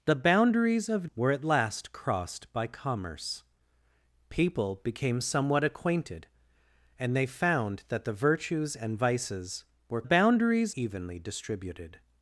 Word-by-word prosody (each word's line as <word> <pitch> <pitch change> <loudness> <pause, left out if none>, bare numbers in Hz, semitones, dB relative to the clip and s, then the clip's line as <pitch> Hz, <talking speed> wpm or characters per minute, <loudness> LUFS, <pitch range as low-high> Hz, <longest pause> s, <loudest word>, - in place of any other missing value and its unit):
The 155 - +5
boundaries 230 - +5
of 195 -7 -2
were 125 +3 +2
at 140 +1 -1
last 150 -9 +1
crossed 90 -2 -5
by 115 -2 -2
commerce. 105 - -6 0.9
People 130 - -1
became 120 +1 -2
somewhat 140 +4 +2
acquainted, 155 - -2 0.7
and 125 0 -1
they 135 0 +3
found 130 - 0
that 115 -1 -4
the 115 - -3
virtues 155 - 0
and 110 -5 -6
vices 105 - -2 0.2
were 115 -1 -4
boundaries 230 - +5
evenly 95 -8 -6
distributed. 95 -3 -9
130 Hz, 125 wpm, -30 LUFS, 105-165 Hz, 0.9 s, The